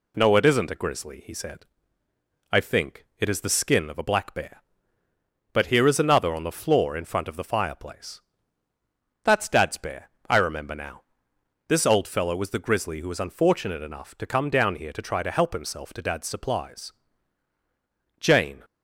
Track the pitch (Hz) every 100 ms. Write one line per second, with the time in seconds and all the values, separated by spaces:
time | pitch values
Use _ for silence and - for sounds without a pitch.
0 | _ - 110 104 143 131 85 95 85 65
1 | 76 67 - 82 80 71 _ _ _ _
2 | _ _ _ _ _ 104 - 110 73 -
3 | _ _ 101 98 98 - - 123 76 76
4 | 78 101 - - - - _ _ _ _
5 | _ _ _ _ _ 117 - 120 135 143
6 | 151 143 87 80 80 - - 147 76 78
7 | 85 - 80 78 87 110 87 71 - -
8 | - - _ _ _ _ _ _ _ _
9 | _ _ - 214 - 120 95 - 78 65
10 | - _ - 117 87 78 73 76 71 65
11 | _ _ _ _ _ _ _ 160 135 107
12 | - - 87 87 98 107 101 104 - 78
13 | 87 90 90 - 170 175 101 80 76 71
14 | - - - 131 143 135 107 87 78 -
15 | - 92 87 120 170 85 73 - 69 -
16 | - 82 - - - 113 69 - - _
17 | _ _ _ _ _ _ _ _ _ _
18 | _ _ - 143 73 67 - _